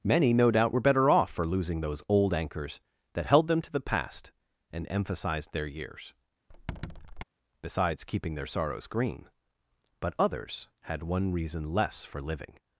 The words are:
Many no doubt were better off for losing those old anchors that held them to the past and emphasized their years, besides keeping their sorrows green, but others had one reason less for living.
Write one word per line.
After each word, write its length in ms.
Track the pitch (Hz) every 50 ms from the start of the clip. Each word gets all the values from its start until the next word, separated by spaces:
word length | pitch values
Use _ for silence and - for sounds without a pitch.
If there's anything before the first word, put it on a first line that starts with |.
| -
Many 300 | 95 120 175 160 120 120
no 160 | 120 120 120
doubt 240 | 110 113 113 -
were 80 | - 127
better 300 | 113 139 135 135 131 139
off 200 | 170 175 92 -
for 160 | - - 85
losing 360 | 82 90 95 87 85 85 80
those 220 | 78 76 73 73 -
old 260 | - 104 101 101 98 87
anchors 460 | 80 80 76 - 78 73 73 - - _ _ _ _ _ _ _
that 120 | 90 82
held 240 | - - 156 160 160
them 120 | 165 165
to 100 | - -
the 100 | - 139
past 500 | - - 120 87 62 - - - - - _ _ _ _ _ _ _ _
and 160 | - 82 82 -
emphasized 640 | 90 104 98 - 92 - - 90 78 78 76 -
their 160 | - 82 76
years, 460 | 76 71 78 71 - - - - - _ _ _ _ _ _ _ _ - - - - - - - - - - - - - - - _ _ _ _ _ _ _ -
besides 420 | 73 - 104 92 85 80 - -
keeping 300 | - - 95 - 82 78
their 120 | 73 67
sorrows 380 | - - 98 80 73 65 53 -
green, 440 | - - 113 127 110 65 - - - _ _ _ _ _ _ _ _ _ _ _ _ _ _
but 140 | - - - -
others 500 | 185 202 - 60 50 - - - - _ _ _ _
had 200 | - 82 73 80
one 300 | 82 90 92 98 95 90
reason 400 | 87 82 78 80 82 78 76 82
less 320 | 101 104 - - - -
for 160 | - - 73
living. 400 | 69 78 80 71 - - _ - _ _ _